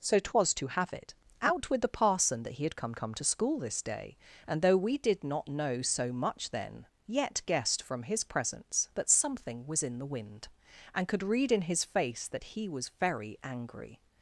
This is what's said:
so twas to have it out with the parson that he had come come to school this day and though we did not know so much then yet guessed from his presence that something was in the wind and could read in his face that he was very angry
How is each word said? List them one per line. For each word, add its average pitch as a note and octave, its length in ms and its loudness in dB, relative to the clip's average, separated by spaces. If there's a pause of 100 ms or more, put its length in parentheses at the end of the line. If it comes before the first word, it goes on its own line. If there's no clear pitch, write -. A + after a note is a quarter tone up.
so - 140 4
twas G3 380 4
to - 100 -2
have F3+ 280 -2
it - 200 -14 (300)
out C#4 260 2
with C4 120 2
the A#3+ 60 2
parson F#3 540 2
that A#2+ 120 -8
he C#3 100 -6
had D#3+ 120 -2
come A#2 200 -6
come A2 200 -6
to C#3+ 100 -8
school C#4 340 2
this B2 220 -4
day G#2 380 -8 (280)
and D#3 140 0
though F#3 160 8
we A3+ 220 2
did G3 260 2
not D3 240 -2
know C#3+ 320 -2
so B2 320 0
much C3+ 380 -2
then G#2+ 340 -8 (220)
yet C4 400 -2
guessed - 360 0
from B2 200 -6
his G3+ 200 -2
presence - 720 -2
that - 140 -2
something B2 580 2
was D#3 160 0
in A#2+ 160 -4
the C3+ 60 -4
wind G#2+ 420 -6 (440)
and F3+ 160 0
could F#3+ 140 0
read A#3+ 300 4
in G#3 100 6
his E3 220 0
face B2+ 420 0
that - 160 -6
he G#3+ 260 -6
was C3+ 300 -4
very A2+ 460 -2
angry A#2 560 -8 (220)